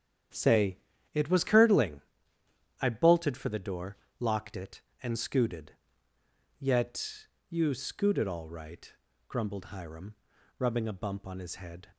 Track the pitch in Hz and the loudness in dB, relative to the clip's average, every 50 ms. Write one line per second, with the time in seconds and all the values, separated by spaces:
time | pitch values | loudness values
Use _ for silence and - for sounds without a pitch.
0 | _ _ _ _ _ _ - - - 139 117 110 104 98 92 _ _ _ _ _ | _ _ _ _ _ _ -10 0 4 6 6 6 4 2 -2 _ _ _ _ _
1 | _ _ _ 147 139 143 180 175 - - 208 220 226 220 214 156 110 85 73 71 | _ _ _ -4 0 2 2 0 2 6 8 8 8 8 6 4 4 2 -4 -14
2 | _ _ _ _ _ _ _ _ _ _ _ _ _ _ _ _ - 127 113 - | _ _ _ _ _ _ _ _ _ _ _ _ _ _ _ _ -2 -2 0 4
3 | - 165 175 170 - 151 123 - - 123 101 104 92 101 92 87 87 98 101 _ | 6 6 6 6 2 -4 -4 -2 -6 -4 -4 -4 -4 -4 -6 -4 -6 -8 -10 _
4 | _ _ _ _ 123 117 107 107 - - - 95 92 - - - _ _ _ _ | _ _ _ _ -2 0 0 0 -4 -6 -10 -10 -10 -10 -14 -20 _ _ _ _
5 | - 120 113 - - - - 98 92 82 85 80 76 - - _ _ _ _ _ | -6 -4 -4 -4 -6 -2 0 0 0 0 -2 -10 -14 -16 -20 _ _ _ _ _
6 | _ _ _ _ _ _ _ _ _ _ _ _ 139 135 127 120 120 123 - - | _ _ _ _ _ _ _ _ _ _ _ _ -2 2 2 2 0 -2 -6 -10
7 | - - - - - _ _ _ _ _ 165 165 165 151 131 - - - - - | -10 -10 -12 -16 -20 _ _ _ _ _ -2 0 0 0 0 -2 -6 -8 -4 0
8 | 196 202 190 147 107 98 87 85 82 80 82 82 78 78 85 - - - - _ | 0 2 2 2 0 0 -2 -4 -6 -8 -10 -10 -10 -12 -14 -14 -16 -20 -20 _
9 | _ _ _ _ _ _ - 127 110 104 104 98 - - 104 95 87 80 80 82 | _ _ _ _ _ _ -4 -2 -2 -2 -4 -6 -8 -8 -10 -10 -10 -10 -10 -10
10 | 90 107 107 _ _ _ _ _ _ _ _ _ 127 120 113 120 110 110 101 92 | -12 -12 -14 _ _ _ _ _ _ _ _ _ -2 0 0 0 -2 -2 -4 -4
11 | - 101 98 98 - 95 92 92 92 85 - - 92 85 85 90 - - _ | -4 -4 -4 -6 -6 -8 -8 -8 -8 -8 -10 -10 -10 -12 -12 -14 -16 -18 _